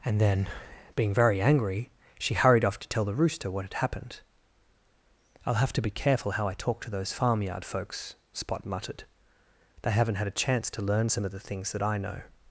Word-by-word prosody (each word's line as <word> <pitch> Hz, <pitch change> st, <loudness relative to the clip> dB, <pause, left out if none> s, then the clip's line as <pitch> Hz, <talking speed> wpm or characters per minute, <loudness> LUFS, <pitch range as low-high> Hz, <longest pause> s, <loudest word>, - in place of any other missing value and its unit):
And 105 Hz, -4 st, +1 dB
then, 100 Hz, -3 st, +3 dB, 0.5 s
being 105 Hz, -3 st, +1 dB
very 110 Hz, -3 st, +5 dB
angry, 120 Hz, -2 st, +3 dB, 0.3 s
she -, -, 0 dB
hurried 120 Hz, -3 st, +7 dB
off 100 Hz, +1 st, 0 dB
to -, -, -11 dB
tell 110 Hz, -3 st, 0 dB
the 100 Hz, -, -3 dB
rooster 160 Hz, -, +1 dB
what 95 Hz, 0 st, -4 dB
had -, -, -12 dB
happened. -, -, -4 dB, 1.2 s
"I'll 125 Hz, -, +1 dB
have 130 Hz, +4 st, +2 dB
to -, -, +1 dB
be 110 Hz, -, -1 dB
careful 120 Hz, -2 st, +1 dB
how 105 Hz, -2 st, 0 dB
I 95 Hz, -, -3 dB
talk 115 Hz, +3 st, -3 dB
to -, -, -8 dB
those 95 Hz, -2 st, -3 dB
farmyard 105 Hz, -7 st, 0 dB
folks," -, -, -6 dB, 0.2 s
Spot -, -, -5 dB
muttered. -, -, -7 dB, 0.8 s
"They 120 Hz, -, 0 dB
haven't 115 Hz, -1 st, +3 dB
had 105 Hz, +1 st, -2 dB
a -, -, -4 dB
chance 125 Hz, -1 st, +1 dB
to 110 Hz, -, -6 dB
learn 105 Hz, +3 st, +1 dB
some 105 Hz, -2 st, +1 dB
of 95 Hz, -, -4 dB
the 95 Hz, -, -10 dB
things 100 Hz, 0 st, -6 dB
that 105 Hz, -1 st, -3 dB
I 105 Hz, 0 st, +1 dB
know. 100 Hz, -1 st, -6 dB
105 Hz, 205 wpm, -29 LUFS, 100-120 Hz, 1.2 s, hurried